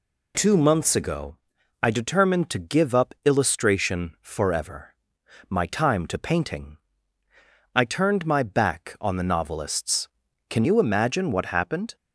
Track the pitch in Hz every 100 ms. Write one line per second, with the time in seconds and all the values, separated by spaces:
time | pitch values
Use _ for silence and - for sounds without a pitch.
0 | _ _ _ - 208 196 147 160 151 113
1 | 87 73 71 - _ _ _ _ 120 113
2 | 117 175 190 180 170 98 82 143 151 123
3 | 127 - 143 135 135 - 110 98 - 90
4 | 87 _ - - 95 82 76 73 - _
5 | _ _ _ - - 92 87 - 156 101
6 | 80 - - 170 147 73 71 78 _ _
7 | _ _ _ _ _ _ _ 123 123 -
8 | 196 202 160 143 117 117 101 82 - -
9 | 104 92 90 85 82 78 73 - - -
10 | - _ _ _ _ 113 120 226 147 98
11 | 120 185 185 92 - 87 90 160 226 -
12 | _